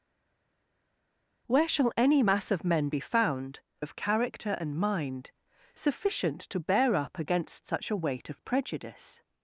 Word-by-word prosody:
Where 285 +7 +4
shall 270 -7 +3
any 270 +3 +5
mass 200 -1 +2
of 185 -4 0
men 165 -5 +2
be 145 -1 -2
found 140 - 0 0.2
of 150 - -8
character 215 -1 -1
and 150 -4 -4
mind 155 -9 -2 0.4
sufficient 225 - 0
to 185 - -2
bear 205 +7 +3
up 145 +5 -3
against 170 +1 -2
such - - -3
a - - +1
weight 140 -8 -3
of 150 - -11
prejudice? 260 +1 -4
190 Hz, 140 wpm, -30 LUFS, 150-235 Hz, 0.4 s, any